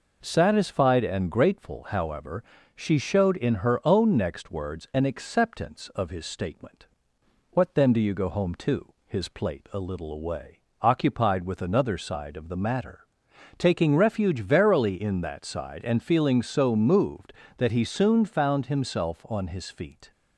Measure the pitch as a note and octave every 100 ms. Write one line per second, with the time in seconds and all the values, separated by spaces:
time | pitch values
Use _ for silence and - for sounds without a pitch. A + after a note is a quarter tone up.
0 | _ _ - - F3+ G#3+ F#3+ - C3+ B2+
1 | G2 F#2+ F2+ G#2 D#3+ G3+ - A#1+ - G2
2 | D#2+ D2 D2 F#2 _ - _ - - D3+
3 | - G3 G3 F#3 A#2+ A2 A#2+ A#2+ D3+ G3+
4 | A3+ D3 F2 F2 - E2 D2 D#2 - C3+
5 | C3+ - - - A3+ - D#2+ - - -
6 | F2+ F2 - - F#2 - - _ _ _
7 | _ _ _ _ _ - F3+ - C3+ A2+
8 | G#2 F#2+ F#2 F#2+ F#2 F2 - A#2+ - _
9 | _ G2 F2 - G2 C#2 - G2+ F2+ F2+
10 | D#2 D2+ E2 D#2+ - _ _ _ A2+ B2+
11 | D3 - A2 F#2+ F2+ F#2 F2+ G2+ A#2+ F2
12 | - D#2 D2 D#2+ E2 F2+ G#2 B2+ - -
13 | _ _ _ - - _ F3 E3+ D#3+ C#3+
14 | G#3+ - G3+ C3 G2 D3+ G#3+ E3+ G#2+ F#2
15 | G#2 F#2+ E2 C#2+ - E2 C2+ D2 A#2 A#2
16 | - E3 D3 B2+ A2 - C3 A2 A2+ G3
17 | G#2+ - - - - - A#2+ A#2+ A2 -
18 | G3+ A3+ G#3+ - C#3+ C#3+ C3 C#3+ B2+ G#2+
19 | E2 E2+ - G#2+ F2+ F#2 - - D#2 -
20 | - _ _